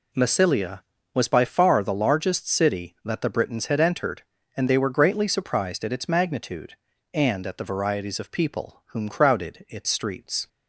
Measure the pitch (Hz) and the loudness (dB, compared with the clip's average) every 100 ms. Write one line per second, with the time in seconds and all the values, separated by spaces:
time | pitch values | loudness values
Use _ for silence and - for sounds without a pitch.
0 | _ - 123 - 185 123 90 95 _ _ | _ 0 0 4 4 2 -2 -8 _ _
1 | _ 127 120 123 123 - 185 123 98 101 | _ -2 2 4 4 4 4 4 2 0
2 | 110 151 190 180 - - 160 92 87 _ | 2 2 0 -4 -4 2 2 2 -8 _
3 | 107 110 117 117 104 117 - 147 165 170 | -6 -2 -2 0 -2 -4 -2 2 2 0
4 | 92 - _ _ _ - 131 131 135 127 | -6 -6 _ _ _ -4 2 2 2 4
5 | 160 208 214 - - 113 92 90 107 127 | 4 4 -2 -2 -2 -2 -2 -6 -6 -6
6 | - 170 180 139 - 82 - - _ _ | -2 -2 0 -4 -6 -10 -10 -18 _ _
7 | _ 160 139 95 95 - 101 98 101 104 | _ 0 0 0 -6 -8 -4 -2 0 -2
8 | 101 98 104 - 160 - - _ _ 117 | -4 -8 -8 -4 -2 -4 -10 _ _ -6
9 | 104 - 143 113 82 - - 104 - - | -6 2 2 4 -4 -12 -16 -10 -6 -6
10 | 110 92 - - - _ | -6 -8 -8 -10 -10 _